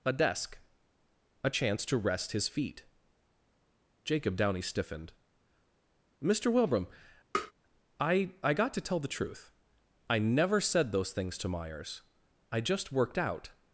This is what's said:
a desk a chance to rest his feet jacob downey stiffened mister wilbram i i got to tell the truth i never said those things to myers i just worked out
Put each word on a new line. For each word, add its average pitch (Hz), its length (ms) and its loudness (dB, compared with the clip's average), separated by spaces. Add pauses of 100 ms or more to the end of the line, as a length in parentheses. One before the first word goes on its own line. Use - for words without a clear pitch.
a 131 100 0
desk 131 440 0 (840)
a 135 80 2
chance 104 360 0
to 131 120 0
rest 95 340 -2
his 104 160 -2
feet - 380 -6 (1200)
jacob 143 320 0
downey 98 240 2
stiffened 82 500 -6 (1080)
mister 214 280 2
wilbram 147 380 4 (1120)
i 185 420 2
i 147 120 2
got 220 200 0
to 175 80 -4
tell 175 180 -2
the 143 160 -4
truth - 360 -6 (580)
i 117 100 4
never 151 440 4
said 143 300 2
those 95 200 0
things 92 260 -4
to 98 120 -4
myers 80 520 -8 (480)
i 117 120 0
just 190 280 -2
worked 131 280 2
out 120 320 -2 (240)